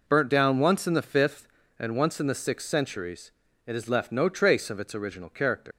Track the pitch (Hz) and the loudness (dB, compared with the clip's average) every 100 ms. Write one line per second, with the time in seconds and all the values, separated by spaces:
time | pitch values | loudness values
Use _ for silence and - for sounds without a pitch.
0 | _ 143 131 139 135 131 156 196 - 165 | _ 2 4 4 4 4 2 2 0 -2
1 | - 143 147 - _ _ _ _ 117 117 | 0 2 2 -2 _ _ _ _ -4 0
2 | 156 - 143 127 - 120 - 156 135 104 | 0 0 -4 -2 -4 -6 -2 -2 -2 -6
3 | 87 87 - _ _ _ - 117 110 120 | -8 -10 -16 _ _ _ -10 -8 -2 -2
4 | - 120 180 - 196 131 - 101 101 107 | 0 -2 -2 2 2 2 0 -8 -8 -8
5 | 101 90 85 - 139 107 - | -8 -10 -16 -4 -2 -2 -8